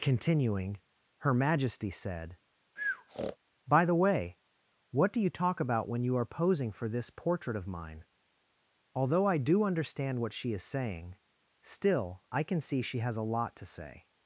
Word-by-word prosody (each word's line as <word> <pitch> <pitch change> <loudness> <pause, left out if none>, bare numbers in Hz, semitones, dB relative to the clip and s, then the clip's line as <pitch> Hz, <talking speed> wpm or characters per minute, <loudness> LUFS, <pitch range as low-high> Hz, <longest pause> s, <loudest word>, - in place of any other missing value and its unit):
Continuing, 115 - +1 0.4
Her 140 - +2
Majesty 130 -5 +2
said: 90 -3 -9 1.3
"By 150 +3 +8
the 175 0 +4
way, 170 - +3 0.5
what 185 +10 +4
do 240 - -1
you 185 -5 +2
talk 180 +1 0
about 115 -3 0
when 120 +1 -1
you 125 +1 +1
are 125 - +2
posing 150 - +1
for 110 +4 -6
this 120 +1 -4
portrait 170 -10 -2
of 95 - -7
mine; 80 -4 -10 0.9
although 135 +9 +3
I 190 -6 +4
do 170 - +4
understand 145 -8 -1
what 115 -2 -3
she 120 0 -3
is 100 - -5
saying, 90 - -6 0.5
still 110 - 0
I 145 +4 +1
can 165 +1 -1
see 135 -2 -2
she 125 - -3
has 120 -1 -2
a 110 - -2
lot 115 +1 -2
to - - -15
say. - - -14
125 Hz, 165 wpm, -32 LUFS, 105-165 Hz, 1.3 s, By